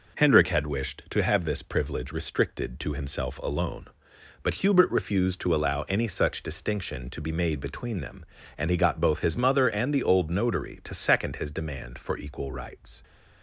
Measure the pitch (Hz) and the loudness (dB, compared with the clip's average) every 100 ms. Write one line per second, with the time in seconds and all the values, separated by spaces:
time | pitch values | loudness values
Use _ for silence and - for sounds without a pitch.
0 | - - 147 110 85 80 73 67 67 - | -18 0 6 6 6 0 -2 -4 -4 -8
1 | - 104 92 104 82 - - 85 71 69 | -4 -2 2 0 0 -2 0 -2 -2 -4
2 | 65 80 - - 90 - 64 64 73 71 | -4 -4 -2 0 -2 -2 -6 -4 -4 -2
3 | 67 - 65 - 69 76 85 55 - _ | 0 0 -2 -4 -4 -2 -2 -6 -14 _
4 | _ - - - - - 196 185 - 110 | _ -20 -20 -4 -4 0 4 6 4 2
5 | - 98 92 90 90 80 71 71 73 98 | 0 2 2 2 0 2 2 -2 -2 -2
6 | 117 - 82 - 80 - - 104 - 67 | 0 2 0 0 -2 -2 0 -2 -4 -4
7 | 65 73 76 80 87 73 - - 123 101 | -6 -6 -4 0 0 0 -4 -6 -4 -4
8 | 64 - - - - - 82 87 87 78 | -6 -10 -18 -20 -20 -4 0 2 2 2
9 | 80 78 85 80 127 135 127 104 127 143 | 0 2 0 2 2 4 2 0 0 0
10 | - 92 80 87 120 85 55 52 - - | 4 2 2 0 0 -2 -4 -10 -4 2
11 | - 131 73 - 76 73 80 67 57 62 | 4 2 0 -4 -4 -4 -6 -6 -10 -10
12 | - - 73 - 69 64 57 - - - | -6 -6 -6 -6 -6 -6 -10 -12 -12 -12
13 | - - _ - | -14 -20 _ -20